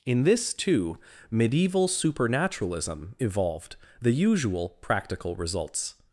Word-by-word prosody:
In 125 0 +2
this, 235 - +4
too, 85 - +1 0.3
medieval 170 - +3
supernaturalism 120 - -1
evolved 95 -9 -2 0.2
the 120 -1 +3
usual 125 - +2
practical 85 - -3
results. 85 -1 -4
120 Hz, 100 wpm, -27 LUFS, -, 0.3 s, this